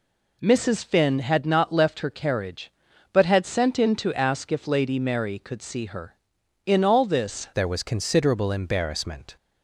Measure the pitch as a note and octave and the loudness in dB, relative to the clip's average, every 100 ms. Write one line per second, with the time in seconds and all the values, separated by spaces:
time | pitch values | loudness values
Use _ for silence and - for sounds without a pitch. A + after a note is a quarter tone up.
0 | _ _ _ _ F3+ B3 - A3 - F3+ | _ _ _ _ 2 4 2 -2 0 2
1 | C#3+ C3+ B2 D#3 D3+ D#3+ E3 E3 D#3 - | 4 0 0 0 2 0 2 2 2 0
2 | D3 - D3+ B2 F#2+ F2 - _ _ _ | -10 -4 -2 -2 -4 -12 -18 _ _ _
3 | _ F#3+ F3+ G3 F#3 - B3+ B3 A3 A3 | _ 2 6 4 2 0 0 2 0 2
4 | F#3 C3+ C3 C3+ - D3+ - C#3+ C3+ C3 | -2 0 -2 -2 -4 -6 0 0 0 -2
5 | B2+ B2 G#2+ G2+ - B2 - B2 A2 F#2+ | -2 -2 -4 -8 -10 -14 -10 -10 -8 -10
6 | E2+ _ _ _ _ _ - G3 F#3+ A#3 | -14 _ _ _ _ _ 0 2 4 2
7 | A#3+ D3 G#2 - - - F#2 F2+ - G#2+ | 2 -2 -2 -8 -6 -4 -2 -4 -4 -6
8 | - E3 C#3+ A2 G2+ G2 F#2 G2 D#2+ D#2 | 0 2 2 0 -2 -4 -4 -4 -4 -6
9 | - D2 - - _ _ | -10 -12 -18 -20 _ _